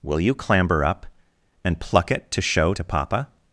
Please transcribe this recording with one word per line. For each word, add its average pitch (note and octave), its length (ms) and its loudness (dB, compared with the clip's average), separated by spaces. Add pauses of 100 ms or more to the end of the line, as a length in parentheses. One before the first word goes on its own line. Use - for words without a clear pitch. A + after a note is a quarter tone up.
Will D2 160 -2
you G#2 140 2
clamber F2+ 500 2
up, D#2+ 220 -2 (580)
and F2 160 -2
pluck - 300 2
it - 220 -6
to - 100 -2
show E2+ 320 2
to F#2 140 -4
papa?" F#2+ 420 -4 (260)